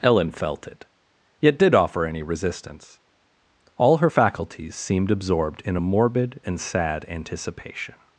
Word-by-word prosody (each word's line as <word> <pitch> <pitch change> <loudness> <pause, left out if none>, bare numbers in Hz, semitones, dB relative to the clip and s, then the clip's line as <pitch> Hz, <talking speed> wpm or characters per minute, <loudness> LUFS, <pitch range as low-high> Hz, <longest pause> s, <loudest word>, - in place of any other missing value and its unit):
Ellen - - +4
felt - - -6
it, - - -17 0.5
yet 150 -2 +5
did 190 -1 +7
offer 85 - +3
any 80 -1 -6
resistance. 85 +3 -7 0.8
All 160 - +6
her 170 0 +4
faculties 155 - 0
seemed 95 +1 -1
absorbed 90 -7 -1
in 95 -3 -3
a - - -1
morbid 120 +8 +1
and 90 -2 -5
sad 80 -3 -3
anticipation. 85 -2 -9
95 Hz, 140 wpm, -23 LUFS, 85-125 Hz, 0.8 s, did